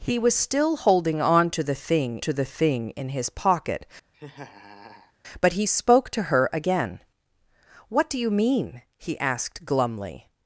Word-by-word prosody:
He 240 Hz, -, -1 dB
was 240 Hz, 0 st, +3 dB
still 300 Hz, +3 st, +1 dB
holding 170 Hz, -, +2 dB
on 170 Hz, +2 st, +4 dB
to 160 Hz, -, -2 dB
the 140 Hz, -1 st, -3 dB
thing 135 Hz, -5 st, -2 dB
to 155 Hz, -, -2 dB
the 135 Hz, -1 st, -2 dB
thing 130 Hz, -5 st, -1 dB
in 135 Hz, -2 st, -9 dB
his 125 Hz, -3 st, -3 dB
pocket, 185 Hz, -, -1 dB, 1.6 s
but 180 Hz, -1 st, +4 dB
he 205 Hz, +3 st, -1 dB
spoke 245 Hz, +5 st, +4 dB
to 220 Hz, -, -3 dB
her 130 Hz, -6 st, +3 dB
again. 180 Hz, +3 st, -2 dB, 0.9 s
"What 300 Hz, +7 st, +1 dB
do 270 Hz, -4 st, -5 dB
you 235 Hz, -1 st, -1 dB
mean?" 210 Hz, -, -1 dB, 0.2 s
he 160 Hz, -, -7 dB
asked 130 Hz, +4 st, -3 dB
glumly. 115 Hz, -, -3 dB
165 Hz, 155 wpm, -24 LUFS, 135-210 Hz, 1.6 s, on